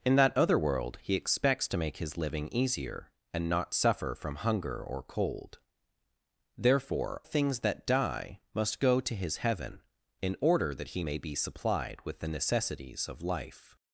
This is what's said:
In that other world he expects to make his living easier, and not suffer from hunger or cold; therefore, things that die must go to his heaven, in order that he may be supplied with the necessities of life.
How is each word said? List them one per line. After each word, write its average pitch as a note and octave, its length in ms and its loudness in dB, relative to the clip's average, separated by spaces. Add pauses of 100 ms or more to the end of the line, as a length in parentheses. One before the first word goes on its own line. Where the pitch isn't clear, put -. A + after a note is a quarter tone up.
In C3 120 6
that C3+ 200 6
other D#3 220 6
world C2+ 440 0
he F#2+ 140 0
expects - 520 0
to G2 100 -2
make D#2+ 200 0
his D#2 200 -4
living D2+ 340 -2
easier, C2 600 -2 (220)
and E2+ 140 0
not F2 280 0
suffer D#2 400 2
from C#2+ 220 -6
hunger D2+ 440 -2
or C2 220 -6
cold; - 560 -4 (1000)
therefore, E2 640 2
things C#3+ 380 0
that - 280 -2
die F#2+ 540 -2 (140)
must G#2+ 260 0
go B2+ 180 6
to A#2+ 160 -4
his F#2 220 -2
heaven, E2+ 440 -2 (380)
in F#2+ 220 0
order B2+ 320 4
that - 240 -6
he F2 60 0
may D2+ 180 0
be D2+ 160 -4
supplied D2+ 680 -2
with D#2+ 160 -6
the D#2+ 80 -2
necessities C#2+ 800 -4
of C#2+ 120 -10
life. F2 560 -6 (160)